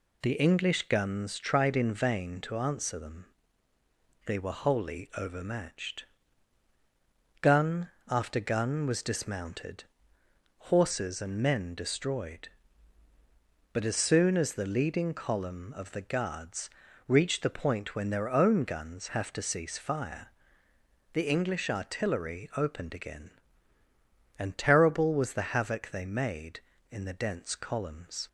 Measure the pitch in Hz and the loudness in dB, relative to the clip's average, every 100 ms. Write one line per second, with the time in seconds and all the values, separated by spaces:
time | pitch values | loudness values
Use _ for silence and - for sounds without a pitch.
0 | _ _ 123 135 156 180 180 170 - 110 | _ _ -2 4 4 6 4 0 2 2
1 | 98 101 101 - - 139 135 131 117 104 | 2 -2 -4 -6 0 2 4 4 2 2
2 | 127 107 90 92 - 113 131 143 - 85 | 0 0 -4 -8 -6 -4 -2 -2 -6 -6
3 | 78 82 95 _ _ _ _ _ _ _ | -10 -14 -18 _ _ _ _ _ _ _
4 | _ _ - 101 92 - 143 131 85 78 | _ _ -4 -2 -2 -2 2 2 0 -8
5 | 95 - 95 90 92 113 82 - - - | -8 -6 -6 -6 -6 -8 -10 -12 -12 -12
6 | - _ _ _ _ _ _ _ _ _ | -16 _ _ _ _ _ _ _ _ _
7 | _ _ _ _ 147 147 156 170 175 _ | _ _ _ _ 6 8 6 -2 -6 _
8 | - 123 117 123 104 110 117 151 143 120 | -2 0 0 -4 0 0 2 0 0 -2
9 | - 107 - 98 85 85 - 87 - _ | -2 -4 -4 -6 -6 -10 -12 -14 -20 _
10 | _ _ _ _ _ _ - 175 170 - | _ _ _ _ _ _ 4 6 6 2
11 | 92 92 98 98 135 127 87 87 87 - | -4 -4 -4 2 2 2 -2 -6 -6 -4
12 | 135 135 82 80 - _ _ _ - _ | -4 -4 -6 -10 -18 _ _ _ -20 _
13 | - _ _ _ _ _ _ 117 110 - | -20 _ _ _ _ _ _ -2 -2 -2
14 | - 160 180 185 143 - 98 104 151 170 | 6 6 6 4 0 0 0 2 2 0
15 | 170 156 - 107 90 90 90 98 98 104 | -2 -4 -2 -2 -2 -8 -10 -10 -8 -10
16 | 95 127 107 80 82 - - - - - | -4 -2 -2 -6 -10 -12 -12 -18 -20 -20
17 | - 135 175 - - - 147 110 101 107 | 4 6 6 0 -2 0 0 0 -2 -4
18 | 101 101 110 131 190 214 123 80 80 90 | 0 0 2 4 6 4 2 -4 -8 -12
19 | - 117 - - - 92 82 - - 151 | -4 -4 -4 -6 -4 -6 -8 -8 -4 -4
20 | 95 - - _ _ _ _ _ _ _ | -4 -10 -16 _ _ _ _ _ _ _
21 | _ 160 151 151 180 180 - 104 - - | _ -2 2 0 0 -2 -2 -2 -4 -2
22 | 208 120 82 87 104 - 147 - 82 85 | 0 0 -2 -8 -8 -2 -2 -2 -8 -8
23 | 80 76 80 - _ _ _ _ _ _ | -12 -12 -16 -20 _ _ _ _ _ _
24 | _ _ _ - 98 - - 147 160 156 | _ _ _ -6 -6 0 6 8 8 6
25 | 160 151 127 - 101 123 113 113 - 98 | 2 2 0 -2 0 0 0 -4 -6 -8
26 | 92 110 131 80 80 - _ _ _ 113 | -4 -2 -2 -4 -10 -16 _ _ _ -8
27 | 92 92 110 87 - - - 117 90 80 | -8 -4 -4 -4 -8 -10 -4 -4 -4 -10
28 | 87 - - | -12 -10 -8